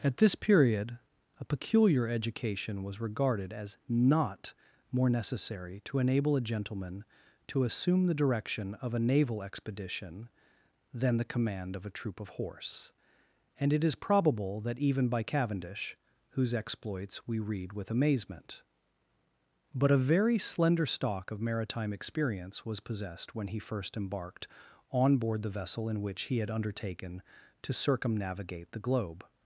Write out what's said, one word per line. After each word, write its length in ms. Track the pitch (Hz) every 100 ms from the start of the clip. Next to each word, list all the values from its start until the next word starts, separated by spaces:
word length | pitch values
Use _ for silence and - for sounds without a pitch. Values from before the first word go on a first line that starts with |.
At 140 | 143 -
this 160 | 214
period, 640 | - - 190 127 104 110 120 _ _ _ _
a 60 |
peculiar 600 | - 139 - 220 214 135 117
education 760 | 120 113 - 117 101 - 101
was 180 | 98 98
regarded 520 | 113 107 135 110 92
as 240 | 110 104 - -
not 680 | 117 127 151 117 98 - _ _ _ _
more 180 | 123 127
necessary 720 | 120 - 110 - 98 90 98
to 140 | - 135
enable 360 | 127 131 143
a 60 | 143
gentleman 640 | 113 110 101 101 90 95 - _ _ _ -
to 140 | 139
assume 440 | 123 - - 185 180
the 80 |
direction 600 | 151 143 113 - - 98 104
of 140 | 127
a 40 | 117
naval 440 | 117 139 135 107
expedition 840 | 98 - - 101 92 - 92 90 117 _ _ _ _ _ _
than 260 | 117 127 117
the 80 |
command 500 | 117 120 117 95 92
of 100 | 95
a 60 | 98
troop 280 | - 110 -
of 100 | 104
horse; 640 | - 95 - - - - _ _ _ _ _ _ _
and 120 | 143
it 120 | 147
is 100 | 160
probable 680 | - - 202 165 110 95 104
that 200 | 113 120
even 280 | 143 135 127
by 140 | 120
Cavendish, 720 | 110 147 117 101 87 98 - - _ _ _
whose 200 | - 123
exploits 760 | 113 - - 110 95 101 - -
we 100 | 113
read 360 | 104 104 92
with 180 | 101 95
amazement, 720 | 117 151 131 - 82 - - _ _ _ _ _ _ _ _ _ _ _
but 160 | 131 139
a 60 | 139
very 420 | 131 170 226 233
slender 480 | - - 165 170 156
stock 420 | - 123 95 -
of 120 | 104
maritime 520 | 117 113 110 117 107
experience 720 | 101 - - 143 98 90 -
was 140 | 113 107
possessed 560 | - 107 98 85 -
when 140 | 113 101
he 100 | 107
first 360 | - 107 90
embarked 520 | 113 98 98 90 - - - - - _
on 260 | 127 135 139
board 260 | 117 110
the 120 | 107
vessel 320 | 98 92 - 110
in 140 | 107
which 220 | 101 95
he 160 | - 120
had 100 | 107
undertaken 720 | 110 107 104 101 90 90 90 - - - _
to 100 | -
circumnavigate 1000 | 127 - 127 117 107 95 92 92 87 85
the 80 | 110
globe. 440 | 120 131 92 85 - _